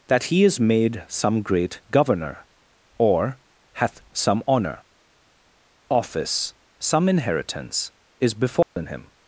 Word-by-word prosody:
That 125 0 +3
he 180 +4 +3
is 195 -8 +6
made 115 0 +2
some 110 +1 +1
great 90 -3 -2
governor, 100 - +1 0.5
or 130 +2 +2 0.3
hath - - -3
some 100 +3 +1
honour, 130 -8 0 1.1
office, - - 0 0.3
some 165 +3 +4
inheritance 155 - -1 0.3
is 120 -3 +2
befallen 125 - -1
him. - - -13
115 Hz, 110 wpm, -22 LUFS, 105-140 Hz, 1.1 s, is